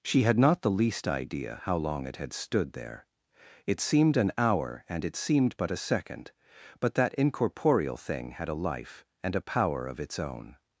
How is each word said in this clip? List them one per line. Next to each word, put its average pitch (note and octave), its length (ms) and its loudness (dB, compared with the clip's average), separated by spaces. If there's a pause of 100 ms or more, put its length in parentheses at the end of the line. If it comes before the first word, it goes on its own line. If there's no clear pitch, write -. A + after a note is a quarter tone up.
She B2+ 200 2
had A2 160 6
not D3 240 6
the G#2+ 80 2
least G#2 360 0
idea C2 560 -4
how F#2 140 0
long D2+ 300 -2
it B1+ 80 -10
had C#2 180 -8
stood F2 400 -2
there; A1+ 320 -12 (640)
it G2 120 0
seemed D3+ 380 4
an G#2 200 4
hour, D#2+ 520 0
and E2 160 -4
it F2 100 -6
seemed C3+ 420 2
but F2+ 120 -2
a F2+ 80 -2
second. - 540 -6 (480)
But A#2+ 160 -2
that B2+ 180 2
incorporeal A#2+ 840 2
thing B1+ 340 -6
had D#2 180 -6
a D#2 80 -4
life D2+ 480 -6 (180)
and F#2 120 -4
a F#2+ 100 -2
power D2+ 400 0
of C2 140 -8
its D2 180 -8
own. B1+ 400 -8 (240)